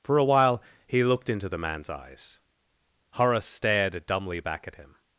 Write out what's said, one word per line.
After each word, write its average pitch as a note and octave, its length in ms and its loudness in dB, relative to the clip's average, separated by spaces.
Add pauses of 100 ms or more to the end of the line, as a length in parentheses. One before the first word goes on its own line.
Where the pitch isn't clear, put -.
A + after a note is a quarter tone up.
For C#3+ 140 2
a C#3+ 60 4
while C3+ 380 4 (260)
he B2+ 160 2
looked B2 260 2
into G2+ 200 -4
the E2+ 80 -4
man's D#2+ 320 -6
eyes. C2+ 520 -14 (680)
Horace B2 340 2
stared G2 600 0
dumbly F#2+ 340 -4
back D#2+ 300 -8
at - 80 -16
him. D2 200 -20 (220)